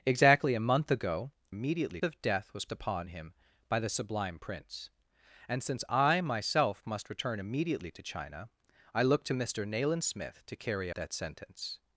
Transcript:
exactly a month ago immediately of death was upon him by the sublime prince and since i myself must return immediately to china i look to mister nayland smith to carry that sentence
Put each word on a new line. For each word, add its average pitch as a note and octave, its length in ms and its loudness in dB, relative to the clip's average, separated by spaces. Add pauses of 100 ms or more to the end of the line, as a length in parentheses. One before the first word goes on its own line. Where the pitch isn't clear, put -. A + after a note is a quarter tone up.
exactly C#3 520 6
a A2 40 0
month B2 300 4
ago G2+ 420 0 (200)
immediately B2 520 -2
of E3 180 -4
death G2+ 320 0
was G2+ 180 -8
upon F2 380 -4
him E2 240 -10 (340)
by A2+ 140 0
the A2 80 -2
sublime G2+ 500 -4
prince - 520 -10 (580)
and B2+ 120 0
since B2+ 280 -4
i C#3+ 320 4
myself B2 640 0
must G#2+ 240 -6
return A2+ 320 -4
immediately A#2+ 500 -2
to - 120 -18
china D2+ 460 -8 (460)
i A2+ 80 4
look C3+ 220 4
to C3+ 100 0
mister A#2 300 -2
nayland C#3 400 0
smith - 420 -6
to - 80 -10
carry F#2+ 400 -4
that E2 180 -6
sentence - 680 -10 (180)